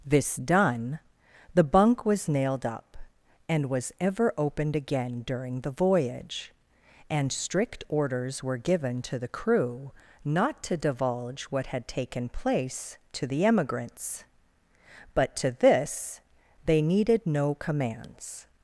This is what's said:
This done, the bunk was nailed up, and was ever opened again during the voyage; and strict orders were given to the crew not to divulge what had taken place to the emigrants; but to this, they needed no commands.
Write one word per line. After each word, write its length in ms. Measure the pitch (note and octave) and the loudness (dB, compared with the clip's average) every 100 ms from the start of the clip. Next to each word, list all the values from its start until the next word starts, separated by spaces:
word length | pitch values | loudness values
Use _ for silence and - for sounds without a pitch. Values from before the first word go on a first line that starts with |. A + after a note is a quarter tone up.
This 300 | C#3 C#3+ - | 4 2 2
done, 640 | - B2+ F3+ F3+ A#2+ A#2+ D#3 _ _ _ - - | -6 2 4 4 2 -4 -6 _ _ _ -20 0
the 100 | F3+ | 2
bunk 420 | D3 F#3+ G#3+ A#3+ | 6 6 6 4
was 220 | G#3+ G#3 - | 2 0 2
nailed 380 | C#3+ C3+ C3+ | 2 2 0
up, 320 | A#2+ A2+ _ - - _ _ _ - | -4 -6 _ -14 -14 _ _ _ -2
and 220 | D#3+ C3+ | 0 2
was 220 | C3 - - | 0 -2 -2
ever 340 | F#3 F#3+ A#3 - | -2 2 0 2
opened 380 | D3 - D3+ | -2 0 -2
again 480 | D3+ C3+ C3+ B2 A#2+ | -2 -2 -2 -2 -6
during 360 | A#2 B2+ B2+ B2+ | -4 -6 -4 -6
the 100 | C#3+ | -6
voyage; 800 | C3+ F#3 F#3+ B2 B2+ - - - _ _ _ _ - - | 0 4 4 2 -4 -10 -12 -12 _ _ _ _ -20 -4
and 220 | D3+ C3+ | -2 0
strict 520 | - - F3 A#3 - - | -2 -2 -2 -2 -6 -4
orders 540 | D3+ C#3+ B2+ B2+ C3+ | -2 0 -2 -4 -6
were 140 | C3 B2+ | -6 -4
given 440 | C#3 F3+ C3 B2 | 0 0 0 -4
to 160 | - B2+ | -6 -6
the 80 | A#2+ | -6
crew 640 | - - A#3 B2 A#2+ C#3 - - - | -6 0 2 0 -4 -14 -18 -20 -8
not 400 | C#3+ D#3+ B3 - | -2 0 0 -2
to 140 | - E3+ | -6 -2
divulge 680 | D3+ B2 B2+ A#2+ B2 C3+ | -2 0 -2 -2 -6 -10
what 240 | - C3+ B2+ | -4 -4 -2
had 200 | C3 - | -6 -6
taken 420 | - B2+ B2+ A#2+ | -6 -6 -6 -6
place 680 | - C4 A3 C3 - - - _ | -4 0 0 -2 -8 -12 -16 _
to 120 | - C3 | -8 -4
the 180 | C#3 | 2
emigrants; 840 | G#3 A3 C#3 A#2+ A#2+ - - - - _ _ _ _ _ _ - - | 4 4 0 -4 -8 -12 -12 -12 -16 _ _ _ _ _ _ -20 -4
but 220 | - C3 - | 0 0 0
to 140 | C3+ | -4
this, 680 | B2 B3+ C#3+ D3 - - - _ _ _ _ - | 4 6 6 0 -8 -10 -14 _ _ _ _ 2
they 160 | D#3 | 2
needed 440 | D3+ F#3+ G#3+ A3+ - | 4 2 4 2 2
no 280 | D3 C#3+ | 0 0
commands. 920 | D3 - D3+ B2 A2+ - - - - - _ | -2 -2 -2 -2 -4 -14 -16 -16 -16 -20 _